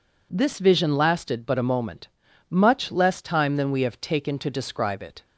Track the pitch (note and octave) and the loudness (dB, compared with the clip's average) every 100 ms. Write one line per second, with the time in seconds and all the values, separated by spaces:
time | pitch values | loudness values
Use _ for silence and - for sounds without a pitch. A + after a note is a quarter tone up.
0 | _ _ _ F3+ C#4 - F#3+ E3+ E3 C#3+ | _ _ _ -2 -2 2 4 4 2 2
1 | D#3 E3+ - A#2+ A#2 B2+ B2 B2+ A2+ E2 | 2 0 -4 -6 -2 -2 0 0 -2 -10
2 | - _ _ _ _ F3 G#3 C4 - F3 | -20 _ _ _ _ 4 4 4 -2 2
3 | F#3 F3+ - E3 C#3+ C#3+ C#3 C3+ B2+ - | 2 0 -2 0 0 0 0 0 -2 -4
4 | - D3+ D3 C#3 D3+ C3+ - - G#2+ G2 | -4 -4 -4 -6 -4 -6 -8 -4 -4 -4
5 | F2 - _ | -10 -16 _